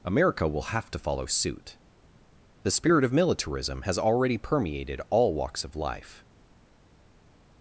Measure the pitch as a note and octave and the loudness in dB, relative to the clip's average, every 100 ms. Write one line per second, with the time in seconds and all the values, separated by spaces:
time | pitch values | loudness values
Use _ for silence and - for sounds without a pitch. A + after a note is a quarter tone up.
0 | F#2 A2 F#3 - D#2+ D2+ - A2+ - D2+ | 0 2 2 2 0 0 -4 -6 -6 -6
1 | D#2 C#2 B1+ - E2+ A#1 - - - _ | -4 -4 -2 -2 -2 -4 -14 -20 -20 _
2 | - - - - - - G2+ - D#3 E3 | -20 -20 -20 -20 -20 -6 -2 0 4 4
3 | B2+ C#3 F3 G#2+ - C#2 C2 C2+ D#2+ F2+ | 4 4 2 0 -2 -4 -6 -4 -2 0
4 | G#2 A#2+ B2+ A#2 - D3+ F2+ C#2+ C2+ C2+ | 2 4 2 0 0 0 0 -4 -6 -8
5 | - F2 A#2+ D#2 B1+ - C#2 D2+ D2 G#1+ | 0 2 4 2 -4 -6 -10 -6 -6 -6
6 | - - - - - - _ _ _ - | -14 -20 -20 -20 -20 -20 _ _ _ -20
7 | - - - - - - | -20 -20 -20 -20 -20 -20